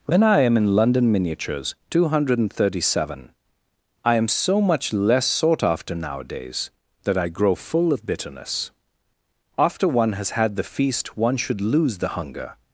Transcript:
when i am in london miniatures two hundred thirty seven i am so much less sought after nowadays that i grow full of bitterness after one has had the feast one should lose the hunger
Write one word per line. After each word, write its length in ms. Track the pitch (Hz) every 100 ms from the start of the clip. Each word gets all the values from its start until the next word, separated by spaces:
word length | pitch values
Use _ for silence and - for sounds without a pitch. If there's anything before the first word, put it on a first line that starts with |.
when 180 | - 175
i 180 | 220 190
am 160 | 123 117
in 180 | 104
london 360 | 98 117 123 120
miniatures 640 | 104 87 80 - 73 69 - _
two 160 | 165 165
hundred 440 | 151 139 120 107
thirty 420 | - 101 90 -
seven 360 | 92 76 69 62 _ _ _ _ _ _ _
i 120 | 117
am 120 | 117 113
so 320 | - - 202
much 340 | 196 160 -
less 340 | 104 101 127 -
sought 360 | - 160 160
after 300 | 98 82 -
nowadays 800 | 85 78 69 65 69 64 - - _ _ _
that 160 | 104 92
i 100 | 87
grow 240 | 85 101
full 400 | 90 - 165 170
of 140 | 131 107
bitterness 680 | 110 73 67 - - - _ _ _ _ _ _ _ _ -
after 320 | 165 - 185
one 240 | 123 113
has 180 | 101 98
had 240 | - 113 101
the 80 |
feast 540 | - - 139 123 - -
one 180 | 117 127
should 240 | - 107
lose 380 | 104 147 151 95
the 180 | 87 -
hunger 400 | 76 67 64 - _